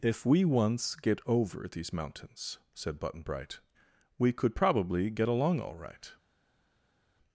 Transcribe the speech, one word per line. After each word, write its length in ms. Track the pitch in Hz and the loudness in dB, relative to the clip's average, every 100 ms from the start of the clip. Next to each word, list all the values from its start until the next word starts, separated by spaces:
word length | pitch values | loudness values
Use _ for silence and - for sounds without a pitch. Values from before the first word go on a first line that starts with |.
"If 240 | 117 110 | 0 0
we 200 | 120 165 | 4 6
once 500 | 185 123 107 120 - | 6 4 2 0 -4
get 260 | - 110 104 - | -2 0 0 2
over 400 | 120 104 - 90 | 2 2 -4 -8
these 260 | 85 82 | -8 -6
mountains," 640 | 87 73 - - - - - _ | -6 -6 -10 -18 -14 -12 -14 _
said 260 | - 82 76 | -10 -8 -6
Button 220 | 80 82 | -8 -8
Bright, 380 | 78 69 65 - _ _ _ _ _ _ | -6 -6 -8 -16 _ _ _ _ _ _
"we 160 | 123 | 0
could 220 | 120 123 | 2 0
probably 560 | - 196 131 90 90 104 | 2 2 2 2 0 -2
get 160 | 110 113 | 0 0
along 320 | 120 147 160 | 2 2 0
all 160 | 101 | -4
right." 360 | 85 80 - - - _ _ _ _ _ _ _ _ _ _ _ | -10 -14 -16 -20 -20 _ _ _ _ _ _ _ _ _ _ _